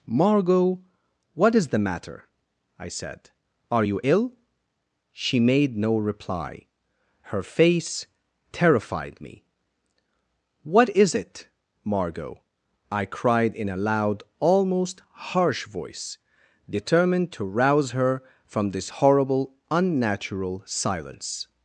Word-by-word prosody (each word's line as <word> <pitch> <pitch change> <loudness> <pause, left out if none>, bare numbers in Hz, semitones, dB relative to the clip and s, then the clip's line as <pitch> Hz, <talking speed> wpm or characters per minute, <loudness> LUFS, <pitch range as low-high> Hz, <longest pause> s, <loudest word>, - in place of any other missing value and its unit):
"Margot, 185 -3 +3 0.6
what 215 +9 +5
is 225 -9 +4
the 120 -3 0
matter?" 95 -5 -5 0.5
I - - -11
said. - - -10 0.4
"Are 115 -2 +2
you 100 -2 0
ill?" 215 - +2 0.8
She 130 - 0
made 125 0 +3
no 110 +1 +1
reply. 100 -6 -5 0.7
Her - - -2
face 170 0 +2 0.5
terrified - - +1
me. - - -18 1.2
"What 215 +9 +5
is 200 -5 +4
it, - - -7 0.4
Margot?" 95 -6 -4 0.5
I 105 -1 -1
cried 115 +1 +1
in 105 -3 -5
a 95 +1 -5
loud, 105 0 -1 0.2
almost 185 +1 +2 0.3
harsh 180 -2 +1
voice, - - -10 0.5
determined 170 - +2
to 110 - -8
rouse 130 +7 +2
her 130 +1 0 0.2
from 105 -2 -3
this 95 -1 -6
horrible, 135 -1 +3 0.2
unnatural 105 - -1
silence. - - -5
130 Hz, 110 wpm, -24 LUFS, -, 1.2 s, what